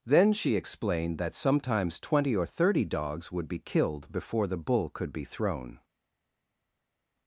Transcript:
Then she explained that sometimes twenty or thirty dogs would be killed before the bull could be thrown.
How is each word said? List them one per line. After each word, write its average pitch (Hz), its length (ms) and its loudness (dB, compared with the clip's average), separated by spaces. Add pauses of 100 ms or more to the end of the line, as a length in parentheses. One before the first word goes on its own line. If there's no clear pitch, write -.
Then 180 300 6
she 139 220 2
explained 85 640 -2
that 87 160 -2
sometimes 120 640 0
twenty 143 360 0
or 87 120 0
thirty 165 400 0
dogs 80 480 -6
would 85 160 -4
be 87 100 -4
killed 78 500 -2
before 104 380 -2
the 90 100 -2
bull 87 320 0
could 80 220 -6
be 73 140 -6
thrown. 65 540 -6 (1500)